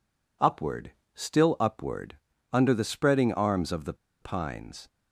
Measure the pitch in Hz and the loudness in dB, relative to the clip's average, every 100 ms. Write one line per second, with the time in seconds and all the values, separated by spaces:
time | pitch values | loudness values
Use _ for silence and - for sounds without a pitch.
0 | _ _ _ _ 156 - 76 58 - _ | _ _ _ _ 0 0 -6 -6 -12 _
1 | _ - - 151 160 - 110 - 69 50 | _ -16 -2 4 4 4 -2 -2 -8 -8
2 | 50 - _ _ _ 123 131 113 107 - | -10 -18 _ _ _ 2 4 2 -2 0
3 | 143 135 120 92 104 98 80 85 73 - | 2 4 2 2 0 0 -2 -4 -6 -10
4 | _ _ - 95 76 57 57 - - _ | _ _ -10 -6 -6 -8 -14 -18 -20 _
5 | _ | _